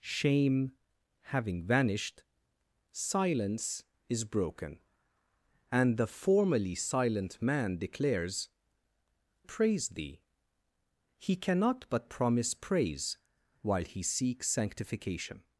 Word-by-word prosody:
Shame 135 -2 +3 0.5
having 105 -11 -2
vanished, 120 -1 +2 0.7
silence 115 - 0 0.2
is 115 -2 -1
broken, 105 -3 -4 0.9
and 125 -2 +4
the 120 -3 +2
formerly 180 - +3
silent 110 -2 0
man 120 -8 +1
declares, 95 - -1 0.9
praise 220 -4 +1
thee.' 75 -3 -10 1.0
He 190 - 0
cannot 195 +7 +1
but 120 -1 -2
promise 120 0 +2
praise 85 - -1 0.4
while - - 0
he 95 - -10
seeks 125 +6 0
sanctification. 105 -4 -3
120 Hz, 90 wpm, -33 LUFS, 100-145 Hz, 1.0 s, and